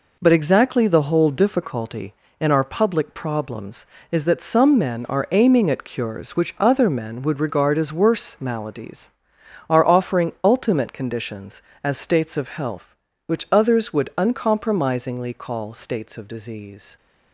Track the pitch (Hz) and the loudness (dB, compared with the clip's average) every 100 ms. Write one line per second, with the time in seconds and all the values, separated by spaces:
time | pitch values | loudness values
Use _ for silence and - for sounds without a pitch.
0 | _ _ 175 160 151 190 262 254 220 165 | _ _ 4 4 4 4 4 2 4 2
1 | 143 160 156 135 202 - - 120 113 113 | 2 2 2 2 0 0 -4 -8 -6 -8
2 | 101 _ _ _ 156 139 131 - 214 165 | -12 _ _ _ 2 2 0 -2 0 0
3 | 147 - 160 151 131 117 101 - - - | -4 -8 -4 -4 -6 -10 -12 -14 -20 -20
4 | _ 165 147 - - 226 277 269 139 117 | _ -2 0 -2 0 2 4 4 2 -4
5 | 123 135 - 196 254 254 185 127 - - | -4 -4 0 4 6 4 2 -2 -4 -6
6 | 117 110 - - 170 - 214 269 226 127 | -6 -6 -6 -4 -4 2 2 4 2 0
7 | 107 113 139 139 151 147 143 151 151 156 | -6 -6 -4 -2 -2 0 2 0 -2 2
8 | 214 226 - - 131 117 107 107 117 - | 2 2 -6 -8 -6 -6 -8 -10 -14 -16
9 | - _ _ _ - - - 160 160 180 | -20 _ _ _ -20 -20 2 4 6 4
10 | 185 185 165 - 190 254 - 165 113 - | 2 0 -2 0 2 2 2 0 -2 -6
11 | 127 117 - 101 98 - _ _ 143 135 | -6 -6 -8 -12 -14 -18 _ _ -6 -6
12 | - 165 160 - 131 - 131 92 _ _ | 0 0 0 -6 -8 -6 -8 -8 _ _
13 | _ _ - - - 202 220 226 220 151 | _ _ -6 -6 2 2 4 2 2 -2
14 | 135 - 196 247 226 214 226 202 135 123 | -2 -2 -2 0 -2 -2 0 -2 0 -2
15 | 131 123 123 120 - 117 107 113 - 120 | -4 -6 -8 -10 -8 -8 -8 -12 -8 -8
16 | 110 - 104 113 107 110 101 101 - - | -8 -14 -12 -14 -12 -14 -14 -18 -20 -20
17 | _ _ _ | _ _ _